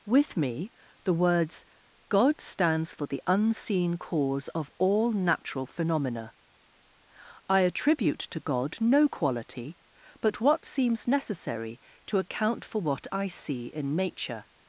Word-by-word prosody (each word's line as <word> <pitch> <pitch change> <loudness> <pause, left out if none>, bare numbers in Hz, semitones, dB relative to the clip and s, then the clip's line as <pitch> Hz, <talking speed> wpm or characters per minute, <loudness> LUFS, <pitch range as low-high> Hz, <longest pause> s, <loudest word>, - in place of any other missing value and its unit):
With 270 +7 +3
me, 155 - -2 0.3
the 185 - +2
words 175 -1 +2 0.4
God 250 +9 +4
stands 160 -3 +2
for 145 - -5
the 140 - -5
unseen 190 -3 +2
cause 140 -5 -1
of 155 -3 -5
all 205 +6 +3
natural 170 - 0
phenomena. 130 -8 -2 1.1
I 195 0 +5
attribute 185 - +2
to 160 - -4
God 140 -1 -2
no 275 +6 +6
quality 130 - -4 0.4
but 215 -1 0
what 295 +6 +4
seems 240 -4 +1
necessary 130 - -1 0.3
to 205 - +1
account 215 +4 -1
for 215 - -3
what 145 -6 -2
I 195 0 -1
see 140 -9 -3
in 145 +1 -4
nature. 185 0 -3
175 Hz, 130 wpm, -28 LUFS, 145-215 Hz, 1.1 s, no